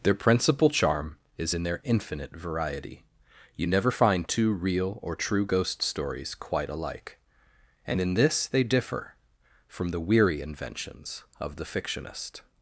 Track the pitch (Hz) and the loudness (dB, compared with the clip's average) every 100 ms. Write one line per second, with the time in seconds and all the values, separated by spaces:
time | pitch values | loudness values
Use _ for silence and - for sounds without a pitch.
0 | - 98 - 120 - 143 151 - 78 76 | 4 4 6 6 4 4 4 4 2 0
1 | 78 - _ - 85 87 87 87 - 113 | -4 -12 _ -8 -4 -2 -2 -4 0 0
2 | - 78 73 82 85 80 78 71 - - | 0 -8 -8 -8 -6 -4 -4 -6 -10 -16
3 | _ _ _ - - - 85 95 120 - | _ _ _ -20 -18 -4 2 2 2 4
4 | 113 92 82 - 110 98 92 90 92 104 | 4 4 0 0 2 2 0 0 -2 -4
5 | 85 82 - 101 98 92 92 - - - | -6 -4 0 0 2 0 0 -4 -4 -4
6 | 71 65 - - - 82 73 80 76 - | -4 -6 -8 -12 -4 -4 -2 -4 -6 -8
7 | - - _ _ _ _ _ _ - 92 | -14 -20 _ _ _ _ _ _ -4 -2
8 | 90 92 147 - - 135 117 127 - 113 | 0 4 2 2 0 0 2 0 0 -8
9 | - _ _ _ _ _ _ - 87 82 | -8 _ _ _ _ _ _ -4 -4 -2
10 | 82 113 101 73 71 73 62 - - - | 4 6 6 4 -6 -8 -10 -10 -12 -12
11 | - - - _ 73 73 80 98 - - | -14 -14 -18 _ -8 -8 -6 -6 -6 -8
12 | - - - - _ _ | -10 -12 -14 -16 _ _